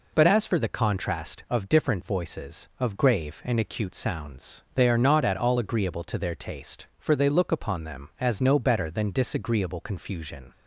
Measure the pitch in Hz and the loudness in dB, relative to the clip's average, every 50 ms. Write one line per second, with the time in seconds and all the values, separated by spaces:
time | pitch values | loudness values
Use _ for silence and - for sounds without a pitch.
0 | _ _ _ 160 151 165 190 220 - - 196 151 113 104 - - 117 107 101 92 | _ _ _ 4 6 6 6 4 2 2 0 0 0 -2 0 0 2 2 2 0
1 | - - 87 80 80 - - - - _ 127 117 98 - 156 156 - - 110 90 | -2 -2 -4 -2 -4 -6 -6 -8 -6 _ -2 -2 0 4 2 2 4 2 -2 -2
2 | - - 104 92 85 - - 82 71 69 78 - - _ _ _ 131 113 98 - | -2 -2 -2 -2 -2 -4 -6 -8 -8 -8 -8 -8 -8 _ _ _ -2 -2 0 2
3 | - 131 117 90 78 76 - - - 123 120 117 107 _ - - 107 90 - - | 4 4 4 2 -2 -6 -10 -8 -4 -2 0 0 0 _ -2 -4 -4 -4 -2 -2
4 | - 113 90 80 73 71 67 69 - - - - _ _ _ - 127 123 120 117 | -2 -2 -2 -4 -6 -10 -12 -8 -6 -6 -6 -6 _ _ _ 2 4 4 4 4
5 | 123 135 151 156 139 104 95 - 120 123 127 123 110 - 123 113 98 90 80 87 | 4 4 4 2 2 0 0 0 0 2 2 0 0 0 0 0 0 0 -2 -4
6 | 87 - - 92 95 87 82 - - - 80 71 - - - - - _ _ _ | -6 -4 -4 -2 -2 -4 -4 -4 -6 -8 -8 -8 -8 -10 -12 -12 -14 _ _ _
7 | - - 151 127 143 143 147 175 180 - 190 - - 113 95 85 80 78 71 67 | 0 0 2 4 4 4 4 2 2 2 -2 -2 -2 -4 -2 -2 -4 -8 -10 -10
8 | 69 - _ - 131 127 110 98 131 131 139 143 110 131 117 101 87 78 82 107 | -12 -16 _ -2 -2 -2 0 2 2 4 4 4 4 2 2 2 0 -2 -2 -2
9 | 107 104 90 131 123 - - - 101 - 120 107 95 82 80 85 _ - 101 85 | -2 0 0 0 0 0 -2 -4 -2 0 0 0 0 -2 -4 -8 _ -6 -6 -6
10 | - - 98 82 80 - 76 69 65 62 - _ _ | -4 -6 -6 -6 -6 -8 -10 -10 -12 -16 -20 _ _